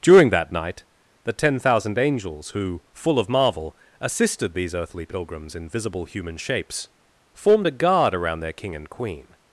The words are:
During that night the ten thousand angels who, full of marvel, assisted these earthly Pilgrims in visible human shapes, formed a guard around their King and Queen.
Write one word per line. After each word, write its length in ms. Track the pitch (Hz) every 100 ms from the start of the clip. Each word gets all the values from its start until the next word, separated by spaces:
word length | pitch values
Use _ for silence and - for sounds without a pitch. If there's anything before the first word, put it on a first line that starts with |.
During 300 | 160 190 135
that 200 | 90 80
night 320 | 85 82 - _ _ _ _
the 100 | -
ten 260 | 113 151 131
thousand 400 | 131 113 104 104
angels 500 | 143 135 98 76 -
who, 320 | 104 95 87 _
full 280 | - 165 135
of 100 | 101
marvel, 480 | 131 131 82 80 _ _ _
assisted 560 | 131 - 233 - 101
these 180 | 87 87
earthly 320 | 87 82 87
Pilgrims 480 | 82 95 87 82 78
in 160 | 85 82
visible 360 | 113 107 90
human 320 | 82 104 85 82
shapes, 520 | - 120 - - - _ _ _ _
formed 360 | - 202 214
a 60 | 180
guard 440 | 127 165 185 127
around 240 | 92 85 82
their 140 | 80
King 240 | - 101 78
and 120 | 76
Queen. 460 | - 117 73 - _ _